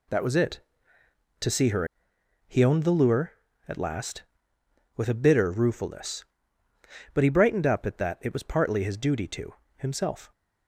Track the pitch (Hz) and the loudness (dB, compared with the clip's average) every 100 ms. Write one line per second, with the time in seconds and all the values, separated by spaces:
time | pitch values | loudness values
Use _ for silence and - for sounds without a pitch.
0 | _ 107 127 147 160 - _ _ _ _ | _ -4 0 0 -2 -4 _ _ _ _
1 | _ _ _ _ - - 127 101 82 _ | _ _ _ _ -4 2 2 2 -4 _
2 | _ _ _ _ _ 127 127 160 160 175 | _ _ _ _ _ 2 4 4 2 4
3 | 127 117 170 _ _ _ - - 85 80 | 4 2 -2 _ _ _ -12 -6 -6 -6
4 | - - _ _ _ _ _ _ _ - | -10 -14 _ _ _ _ _ _ _ -6
5 | 113 117 147 143 92 98 120 - 87 - | -4 2 4 4 2 2 0 0 -8 -10
6 | - - - _ _ _ _ _ _ - | -12 -14 -16 _ _ _ _ _ _ -20
7 | - - 139 147 226 214 147 107 104 - | -6 2 2 4 4 4 0 0 -2 -4
8 | 90 - 120 131 - 160 165 107 98 101 | -6 -4 -8 -8 -4 -2 0 0 -2 -2
9 | 139 135 87 - - - _ _ 135 139 | -2 -2 -4 -8 -12 -16 _ _ -8 -4
10 | 170 123 - _ _ _ | -4 -6 -16 _ _ _